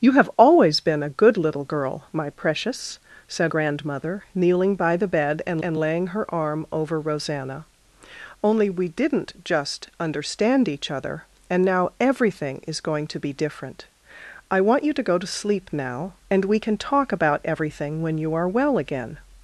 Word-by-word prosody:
"You 265 +3 +8
have 260 -3 +6
always 225 - +8
been 155 -2 0
a 145 0 -6
good 220 - +6
little 155 -4 -1
girl, 140 -2 -4
my 155 -2 -4
precious," 165 - -3 0.3
said 165 -3 -1
grandmother, 155 +3 -3
kneeling 185 +2 +3
by 170 -2 +2
the 210 +4 0
bed 155 -3 0
and 175 -3 -2
and 170 -2 -2
laying 160 +3 0
her 215 +5 -5
arm 155 -1 -2
over 155 0 -3
Rosanna. 150 -1 -5 0.8
"Only 210 -1 +4
we 180 -1 -3
didn't 245 - -2
just 155 -4 -2
understand 210 - +1
each 145 0 -4
other, 140 +3 -7 0.3
and 180 0 +3
now 185 -1 +2
everything 225 - 0
is 160 0 -5
going 150 -2 -3
to - - -8
be 145 - -5
different. 145 -2 -7 0.6
I 190 - +4
want 235 +9 +4
you 300 - +2
to 275 -3 -3
go 175 -3 +2
to 190 +1 -7
sleep 200 -1 -3
now, 150 +6 -6
and 195 0 +3
we 215 +2 +2
can 215 0 -1
talk 280 +3 0
about 155 -7 +2
everything 155 -1 -4
when 160 -1 -2
you 160 0 -2
are 170 +2 0
well 260 +9 +2
again. - - -6
165 Hz, 175 wpm, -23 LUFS, 150-200 Hz, 0.8 s, You